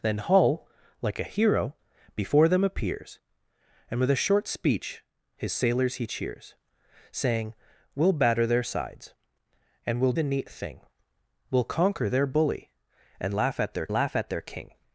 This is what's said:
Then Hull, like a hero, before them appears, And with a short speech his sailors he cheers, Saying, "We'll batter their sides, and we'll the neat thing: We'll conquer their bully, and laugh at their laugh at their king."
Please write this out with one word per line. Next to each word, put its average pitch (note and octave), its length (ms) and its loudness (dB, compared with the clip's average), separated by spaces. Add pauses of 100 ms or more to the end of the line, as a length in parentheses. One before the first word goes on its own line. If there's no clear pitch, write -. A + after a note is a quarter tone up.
Then G#2+ 160 -2
Hull, D#3 500 2 (340)
like G#2+ 180 -2
a - 40 -4
hero, C#3+ 520 0 (400)
before D3 320 4
them F#3 160 2
appears, - 560 -4 (720)
And B2 100 -4
with B2+ 100 2
a C#3 60 4
short G3+ 320 0
speech - 560 -2 (340)
his - 160 -4
sailors B2 420 0
he A2+ 120 -4
cheers, - 480 -10 (560)
Saying, A2+ 440 -2 (400)
"We'll F3 180 4
batter A#2 320 2
their A#2+ 180 2
sides, - 500 -8 (720)
and A#2 140 -2
we'll B2+ 140 2
the B2 100 -2
neat C#3 260 -2
thing: D2+ 320 -10 (680)
We'll B2+ 140 2
conquer E3+ 440 0
their C3 180 0
bully, C#3+ 460 -2 (460)
and G2+ 180 -2
laugh B2 240 0
at A2 160 -4
their E2 180 -2
laugh B2 240 0
at A2+ 160 -4
their E2+ 120 -2
king." - 320 -14 (220)